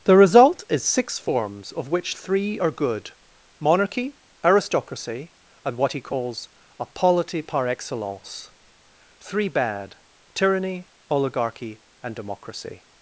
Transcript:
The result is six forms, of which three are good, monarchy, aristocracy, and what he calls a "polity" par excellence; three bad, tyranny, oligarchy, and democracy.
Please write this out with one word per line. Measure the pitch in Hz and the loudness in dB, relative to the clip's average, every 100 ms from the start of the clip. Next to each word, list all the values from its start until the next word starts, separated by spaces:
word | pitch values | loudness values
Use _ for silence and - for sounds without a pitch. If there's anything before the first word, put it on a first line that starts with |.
The | - 190 | 8 8
result | 196 220 269 359 - | 10 10 8 4 -4
is | 139 | -2
six | - - 240 - | 0 -2 -2 -6
forms, | - 131 104 101 98 | -2 -2 -2 -8 -10
of | - 131 | -10 -4
which | 175 - | -4 -4
three | - - 196 202 208 | -10 -4 -2 -2 -2
are | 170 | -4
good, | - 139 107 - - _ _ _ _ | 0 -2 -2 -8 -20 _ _ _ _
monarchy, | 151 175 196 - 254 - _ _ 170 | 0 2 0 -4 -8 -10 _ _ 2
aristocracy, | 202 - 151 - 127 - 117 160 _ _ _ 139 | 2 2 -4 -4 -12 -10 -10 -12 _ _ _ -8
and | 120 | -2
what | 135 | -2
he | 139 | -2
calls | - 135 123 113 - _ _ - | -6 -6 -6 -8 -16 _ _ -12
a | 120 | -12
"polity" | - 180 180 170 165 | 0 2 2 0 -6
par | 151 147 123 | -4 -2 -2
excellence; | 127 - 123 101 98 - - - _ _ _ _ _ _ _ | -4 -6 -6 -6 -8 -14 -18 -18 _ _ _ _ _ _ _
three | - 196 202 | -6 -4 -2
bad, | 143 117 101 98 - _ _ _ - | 0 -2 -4 -10 -16 _ _ _ 0
tyranny, | 190 190 185 185 180 _ _ | 0 2 -2 -8 -12 _ _
oligarchy, | 143 135 131 117 - 117 107 _ _ | 0 0 -2 -4 -4 -12 -12 _ _
and | 123 | -12
democracy. | 113 101 98 - - - - _ _ | -10 -10 -10 -12 -14 -14 -16 _ _